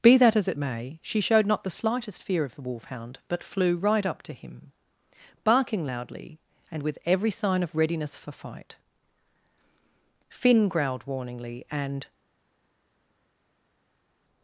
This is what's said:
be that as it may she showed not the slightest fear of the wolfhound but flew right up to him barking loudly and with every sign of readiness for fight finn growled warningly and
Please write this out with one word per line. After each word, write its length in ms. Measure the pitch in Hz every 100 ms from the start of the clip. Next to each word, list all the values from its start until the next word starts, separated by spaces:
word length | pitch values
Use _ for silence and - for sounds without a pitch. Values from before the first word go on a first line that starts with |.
be 160 | 233 254
that 180 | 240
as 120 | 214 185
it 100 |
may 460 | 147 143 117 127 160
she 200 | - 214
showed 260 | - 220 208
not 160 | 214
the 80 | 185
slightest 520 | - 220 240 226 -
fear 220 | - 180
of 100 | 139
the 60 | -
wolfhound 580 | 127 117 - 123 117 127 _
but 140 | 180
flew 340 | - - 180 175
right 280 | 208 214
up 180 | 190 -
to 100 | -
him 400 | 131 127 123 139 _ _ _ _ _ - _
barking 440 | - 247 254 202
loudly 560 | 147 123 123 - - 156 _ _ _
and 100 | 160
with 160 | 147 151 -
every 240 | 185 214
sign 320 | - 202 185
of 140 | 170 156
readiness 400 | 156 165 151 -
for 160 | -
fight 440 | - 123 113 - - _ _ _ _ _ _ _ _ _ _ _ _ _ _ _
finn 380 | - 247 226 208
growled 380 | 170 139 127 -
warningly 580 | 131 123 123 120 120 -
and 380 | 147 139 139 - _ _ _ _ _ _ _ _ _ _ _ _ _ _ _ _ _ _ _ _ _ _ _